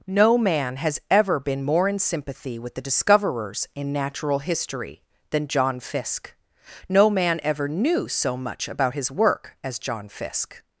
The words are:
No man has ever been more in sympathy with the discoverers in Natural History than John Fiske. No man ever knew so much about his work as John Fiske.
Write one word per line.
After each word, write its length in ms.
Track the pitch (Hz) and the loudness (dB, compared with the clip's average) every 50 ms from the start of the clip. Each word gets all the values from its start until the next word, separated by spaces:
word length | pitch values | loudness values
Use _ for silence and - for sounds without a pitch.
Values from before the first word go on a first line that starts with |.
| _ | _
No 280 | - 190 196 208 226 240 | -2 2 4 6 6 6
man 420 | 247 226 196 165 147 135 127 131 | 4 4 2 2 0 0 -4 -4
has 220 | 131 151 160 147 - _ _ | -2 -2 -2 -2 -4 _ _
ever 280 | 185 208 208 190 170 139 | 4 4 4 4 0 0
been 240 | 135 143 135 139 135 | 0 -2 -2 0 0
more 240 | 139 151 170 185 | 2 2 2 2
in 120 | 196 202 196 | 2 0 -2
sympathy 580 | - - - 151 139 - 131 - - 135 120 | -2 -2 -4 -4 -6 -8 -12 -8 -8 -6 -6
with 160 | 117 117 123 _ | -6 -8 -8 _
the 80 | - | -8
discoverers 840 | 127 139 - - - - 202 208 208 180 131 117 107 101 104 - - - _ | -4 -2 -2 0 4 6 6 6 6 0 -2 -2 -4 -4 -6 -8 -8 -8 _
in 180 | 143 143 143 143 | -6 -4 -2 -2
Natural 460 | 143 139 139 139 - - 147 143 139 | -2 -2 -4 -4 -4 0 0 0 0
History 640 | 143 180 170 - - - - 127 110 71 73 _ _ _ _ _ _ _ | 0 -2 -4 -4 -4 -6 -6 -8 -8 -8 -10 _ _ _ _ _ _ _
than 180 | - 151 151 | -2 -2 -2
John 320 | 139 - 139 131 131 127 127 | 0 2 2 2 2 0 -4
Fiske. 560 | - - - 135 113 - - - - - - _ _ _ _ _ _ - - - - - | -8 -6 -6 -4 -4 -4 -8 -8 -10 -14 -20 _ _ _ _ _ _ -20 -20 -20 -6 2
No 220 | 190 190 208 214 | 6 6 6 6
man 280 | 208 190 180 175 165 165 - | 4 2 2 2 0 2 0
ever 240 | 151 151 147 143 | 0 0 0 -2
knew 400 | 143 151 175 233 311 359 254 127 | -2 0 0 2 2 2 2 0
so 280 | - - - - 135 127 | -2 -4 -2 -2 -2 -2
much 320 | 127 131 120 90 - - | -2 -4 -6 -6 -6 -8
about 280 | - 95 - 135 127 135 | -8 -2 0 0 0 0
his 160 | 147 123 - | -2 -6 -4
work 460 | 139 165 220 196 - - - - - _ - | 0 2 4 4 2 2 -6 -20 -18 _ -10
as 140 | 135 120 | -8 -8
John 320 | - - - 120 107 104 101 | -6 -6 -6 -6 -6 -8 -12
Fiske. 540 | - - - - - - - _ - - _ _ _ _ | -10 -8 -8 -6 -6 -6 -8 _ -10 -20 _ _ _ _